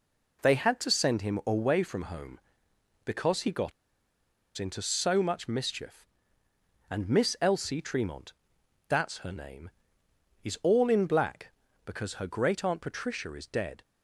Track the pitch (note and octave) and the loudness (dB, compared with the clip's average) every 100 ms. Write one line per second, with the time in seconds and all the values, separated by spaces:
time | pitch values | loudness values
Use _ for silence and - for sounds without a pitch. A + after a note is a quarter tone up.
0 | _ _ _ _ C3 C#3 A3+ B3+ C4+ - | _ _ _ _ 4 6 2 0 0 2
1 | C#3+ A2+ G2+ G2+ - A2 A#2 E3+ F3+ F#2+ | 4 2 0 -2 0 2 4 2 0 -4
2 | F2+ E2+ C2+ A#1+ _ _ _ _ _ _ | -6 -8 -10 -16 _ _ _ _ _ _
3 | - - D#3+ F#3+ A#3 E3+ F2 _ _ _ | -6 0 0 2 -2 -2 -4 _ _ _
4 | _ _ _ _ _ - F#2+ - - - | _ _ _ _ _ -6 -6 -4 -4 0
5 | F3 F#3+ F3+ F3 - A#2 C3 - - - | 2 2 2 -2 -2 -2 -4 -8 -14 -18
6 | _ _ _ _ _ _ _ _ _ G2+ | _ _ _ _ _ _ _ _ _ -4
7 | F#2 D#3 A#3+ - F3+ G3 - C#3 - C3+ | 2 2 2 2 2 2 -2 -6 -2 -2
8 | G2+ C#2 - _ _ _ _ _ _ C#3+ | -2 -4 -14 _ _ _ _ _ _ 0
9 | E3 - F2+ F#2+ C#2+ C2+ E2+ _ _ _ | 0 -8 -8 -8 -10 -14 -16 _ _ _
10 | _ _ _ _ G#2+ - E3+ A#3 B3 A3 | _ _ _ _ -10 -2 4 4 6 4
11 | F#3 D#3 G2+ - - _ _ _ - - | 4 2 2 -6 -20 _ _ _ -12 -6
12 | G2+ - F#2+ G#2+ C3 G3 F#3+ E3+ - - | -6 -6 -6 0 0 2 -2 -2 -6 -6
13 | B3 - E2+ D2 - A#2+ F2+ C2 _ _ | -6 -6 -8 -10 -4 -4 -4 -8 _ _